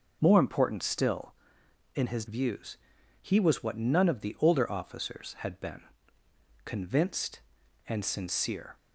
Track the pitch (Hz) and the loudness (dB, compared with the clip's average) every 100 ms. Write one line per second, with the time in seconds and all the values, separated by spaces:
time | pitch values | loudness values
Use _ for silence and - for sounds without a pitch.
0 | _ _ 156 202 127 - 123 107 - - | _ _ 6 6 6 2 0 0 -6 0
1 | 127 92 - _ _ _ _ _ _ - | 0 0 -6 _ _ _ _ _ _ -4
2 | 123 117 107 113 131 101 - - _ _ | -2 -2 -6 -2 -2 -4 -10 -18 _ _
3 | _ _ - 202 180 - 113 113 113 160 | _ _ 0 4 4 2 -2 -2 2 4
4 | 190 120 104 - 160 151 120 98 - - | 2 2 -6 2 4 4 2 -2 -6 -10
5 | - - - - 104 90 85 - - _ | -10 -10 -14 -8 -8 -6 -8 -10 -18 _
6 | _ _ _ _ _ _ - 107 90 131 | _ _ _ _ _ _ -8 -6 0 0
7 | 185 - - - _ _ _ _ - 110 | 0 -2 -8 -12 _ _ _ _ -6 -4
8 | 98 - 92 - - 98 - - _ | -2 -6 -4 -4 -4 -6 -8 -18 _